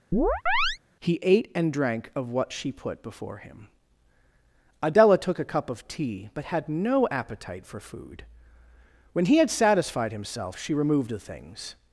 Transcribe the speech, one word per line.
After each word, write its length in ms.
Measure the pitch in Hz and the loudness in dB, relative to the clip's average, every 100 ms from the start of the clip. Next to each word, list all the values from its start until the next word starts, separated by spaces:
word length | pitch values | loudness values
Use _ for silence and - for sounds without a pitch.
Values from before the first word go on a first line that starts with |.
| _ 214 359 640 - 906 1077 - _ _ | _ 0 2 0 0 0 0 -6 _ _
He 200 | - 170 | -2 0
ate 260 | 185 202 - | 4 4 2
and 160 | 180 165 | -4 -2
drank 400 | 143 135 113 - | 0 -2 -2 -6
of 140 | 143 120 | -8 -4
what 220 | 127 - | -4 -4
she 200 | - 139 | -6 -10
put 300 | 127 110 85 | -8 -8 -8
before 360 | 113 - 104 104 | -12 -14 -14 -14
him. 320 | - - 107 _ _ _ _ _ _ _ _ _ _ _ | -18 -20 -20 _ _ _ _ _ _ _ _ _ _ _
Adela 340 | 156 156 220 180 | 2 8 8 6
took 220 | - 170 | 2 -4
a 60 | |
cup 240 | 143 156 - | -2 -4 -4
of 180 | 117 - | -10 -10
tea, 420 | - 139 95 107 | -6 -6 -6 -10
but 120 | - | -12
had 240 | - 170 143 | -4 -4 -2
no 380 | 156 214 269 240 | -2 0 2 2
appetite 560 | 135 113 113 - 92 | 0 -6 -10 -10 -12
for 140 | - 107 | -12 -14
food. 440 | - - 64 - - - - - - - - _ _ | -14 -16 -14 -18 -20 -20 -20 -20 -20 -20 -20 _ _
When 120 | 175 | 0
he 120 | 180 302 | 4 6
had 120 | 311 | 6
satisfied 640 | - 214 196 - 131 113 | 4 4 4 2 -2 -4
himself, 460 | 104 101 120 92 - | -4 -8 -8 -8 -8
she 160 | - | -2
removed 380 | 147 147 147 117 | 0 2 2 0
the 80 | 110 | -8
things. 560 | - 78 73 98 - - _ | -10 -16 -16 -16 -16 -18 _